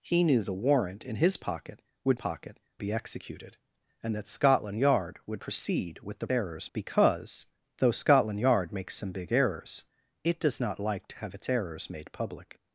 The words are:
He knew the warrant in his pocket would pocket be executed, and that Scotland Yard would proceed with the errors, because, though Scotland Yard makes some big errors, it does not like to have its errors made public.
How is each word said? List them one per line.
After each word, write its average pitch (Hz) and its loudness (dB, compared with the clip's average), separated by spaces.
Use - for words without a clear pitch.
He 175 2
knew 143 6
the 98 -2
warrant 107 0
in 113 -6
his 170 2
pocket - -6
would 127 4
pocket 92 -6
be 101 -4
executed, - -6
and 113 -2
that 107 -6
Scotland 110 2
Yard 113 2
would 107 -6
proceed 104 -2
with - -10
the 110 -6
errors, 90 -2
because, - 2
though 123 4
Scotland 110 4
Yard 107 2
makes 95 -4
some 98 -2
big 90 -4
errors, 113 0
it 170 -2
does 151 0
not 110 -2
like 104 -2
to - -14
have 92 -8
its - -4
errors 92 -2
made 78 -10
public. 87 -8